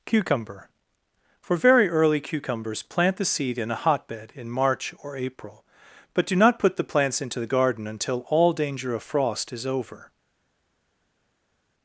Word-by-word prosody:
Cucumber 135 - -1 0.7
For 180 - -1
very 245 +2 +6
early 160 -2 +3
cucumbers 125 -7 -5
plant 185 +2 0
the 200 - -2
seed 130 -7 0
in 115 0 -4
a - - -1
hotbed 115 -7 -2
in 120 -3 -11
March 130 +2 -1
or 145 -1 -10
April, 125 -5 -9 0.5
but - - +1
do 190 - -1
not 230 +4 +6
put 190 -2 +2
the - - 0
plants 140 -3 0
into 125 -2 -5
the 115 - -5
garden 130 -4 +1
until 120 +4 -4
all 170 +2 +4
danger 135 -5 -4
of 110 - -5
frost 130 -5 -2
is 120 +2 -7
over. 130 -3 -6
130 Hz, 155 wpm, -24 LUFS, 115-160 Hz, 0.7 s, very